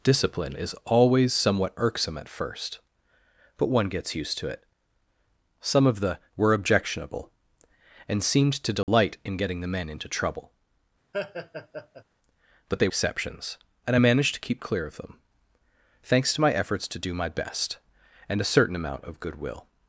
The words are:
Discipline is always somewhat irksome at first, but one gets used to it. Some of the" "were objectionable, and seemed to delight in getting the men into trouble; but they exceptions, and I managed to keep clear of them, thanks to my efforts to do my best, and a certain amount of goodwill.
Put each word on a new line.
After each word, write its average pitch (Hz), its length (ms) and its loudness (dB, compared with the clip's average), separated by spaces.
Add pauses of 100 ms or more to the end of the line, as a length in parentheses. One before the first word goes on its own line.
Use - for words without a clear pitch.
Discipline 87 520 0
is - 180 -8 (120)
always 123 460 6
somewhat 98 460 2
irksome 110 400 -2
at - 120 -14
first, - 500 -8 (760)
but 131 120 2
one 117 180 2
gets 87 280 -6
used 76 240 -6
to - 80 -8
it. - 160 -10 (960)
Some - 260 4
of 120 140 2
the" 95 180 -2 (200)
"were 107 160 4
objectionable, - 800 0 (800)
and 104 160 0
seemed 143 300 4
to - 180 -2
delight 101 520 2
in 98 120 -6
getting 90 240 -4
the 87 80 -6
men 92 200 -4
into 76 200 -12
trouble; - 420 -6 (2250)
but - 100 -2
they 98 120 4
exceptions, - 720 -4 (280)
and 123 80 0
I 123 40 6
managed 123 380 4
to - 60 -12
keep - 200 -6
clear 85 260 -4
of - 80 -14
them, - 240 -16 (880)
thanks 131 300 2
to 151 60 -2
my 151 120 4
efforts 95 340 -2
to - 120 -10
do 90 140 -6
my 87 140 -4
best, - 520 -6 (500)
and 101 120 0
a - 100 -2
certain 92 260 4
amount 73 260 -6
of 82 160 -14
goodwill. 71 480 -10 (220)